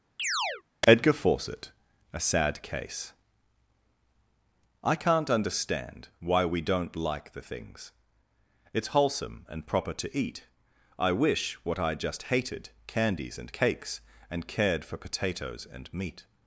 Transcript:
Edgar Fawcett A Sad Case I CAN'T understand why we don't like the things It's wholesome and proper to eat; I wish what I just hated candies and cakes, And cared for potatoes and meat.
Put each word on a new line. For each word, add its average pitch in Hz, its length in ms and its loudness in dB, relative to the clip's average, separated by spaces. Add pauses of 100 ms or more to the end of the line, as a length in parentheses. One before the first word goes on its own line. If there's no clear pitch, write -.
(880)
Edgar 117 280 8
Fawcett - 560 0 (420)
A 82 60 -6
Sad 76 420 2
Case - 520 -8 (1700)
I 156 140 2
CAN'T 160 340 2
understand 95 800 0 (100)
why 90 260 4
we 85 160 2
don't 87 360 0
like 76 380 -4
the - 60 -8
things - 540 -12 (800)
It's - 220 -2
wholesome 135 560 0
and 80 160 -8
proper 90 260 0
to - 260 -4
eat; - 280 -4 (520)
I 92 140 2
wish 110 520 2
what 85 140 -2
I 80 160 0
just - 380 -4
hated - 380 -2 (160)
candies 90 520 -2
and 60 140 -12
cakes, - 520 -2 (280)
And 85 160 -4
cared 90 380 2
for - 140 -8
potatoes 78 760 -6
and 65 200 -12
meat. 90 340 -6 (200)